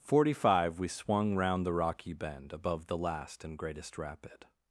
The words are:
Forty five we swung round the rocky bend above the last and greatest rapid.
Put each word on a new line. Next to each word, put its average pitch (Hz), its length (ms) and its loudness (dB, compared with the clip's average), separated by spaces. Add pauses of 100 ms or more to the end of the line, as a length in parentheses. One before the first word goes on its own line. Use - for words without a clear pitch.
Forty 147 440 4
five 87 340 4
we 92 80 0
swung 104 480 0
round 92 280 2
the 87 80 0
rocky 85 420 -2
bend 73 380 -8
above 85 360 -4
the 87 100 -2
last 82 460 -6
and 78 140 -10
greatest 76 420 -8
rapid. - 480 -12 (240)